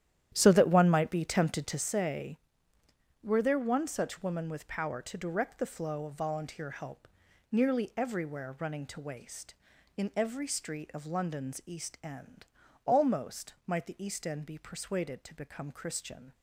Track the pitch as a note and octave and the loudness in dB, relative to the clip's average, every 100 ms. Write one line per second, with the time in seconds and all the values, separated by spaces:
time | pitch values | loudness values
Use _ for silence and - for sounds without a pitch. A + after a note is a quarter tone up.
0 | _ _ _ - G3+ F3+ - F3+ F3 D#3+ | _ _ _ 8 10 10 8 8 8 6
1 | D#3+ F3 D#3 - D#3+ D#3+ C#3+ D3 - G#3+ | 4 -2 0 2 2 0 -4 -4 -2 -2
2 | F3 C#3+ C#3 D3+ _ _ _ _ _ _ | -2 -4 -8 -12 _ _ _ _ _ _
3 | _ _ G#3+ A3 A#3 C#4+ A#3 B3+ D#4+ - | _ _ 0 2 4 2 2 0 0 -2
4 | D#3+ - F#3+ E3+ E3 D#3 - - D#3 B2+ | -4 -4 -4 -4 -4 -8 -8 -6 -6 -6
5 | - F#3+ F3 F3 C4 - A#3 - D#3+ D3+ | -10 -8 -4 -2 -2 -4 -8 -4 -6 -4
6 | D3+ C#3+ D#3 D#3 D3+ - D3 - C3+ C3+ | -8 -4 -2 -2 -6 -10 -10 -10 -12 -14
7 | - _ _ _ _ A3 C4 B3+ A3 - | -20 _ _ _ _ 4 4 4 0 -2
8 | B3 G3+ D#3 D3 C3 C3+ D#3+ D3+ B2 - | -2 -2 -4 -6 -10 -6 -6 -4 -8 -10
9 | C#3+ A#2+ - - - _ _ _ _ - | -10 -12 -14 -16 -16 _ _ _ _ -6
10 | G3 G3 A3+ B3+ C#4+ - - D#3 D3+ D3+ | -2 0 -2 -4 -4 -4 -4 -8 -8 -10
11 | D3+ F3+ F3 D3 C3 C3 - E3+ - - | -4 -2 -2 -4 -6 -8 -10 -10 -10 -12
12 | D#3 C3+ - - - _ - _ - B3+ | -12 -12 -14 -20 -20 _ -20 _ 4 4
13 | D4 E3+ G#2 - - - - E3+ - - | 6 0 -4 -12 -14 -14 -4 -4 -4 -10
14 | G3 - - D3+ D3+ D#3 - - - F#3+ | -8 -6 -6 -6 -8 -14 -14 -12 -4 -4
15 | D#3+ B2+ - D#3 C#3+ - D3 - - - | -4 -8 -14 -16 -14 -10 -12 -8 -8 -8
16 | - - B2+ _ | -10 -16 -18 _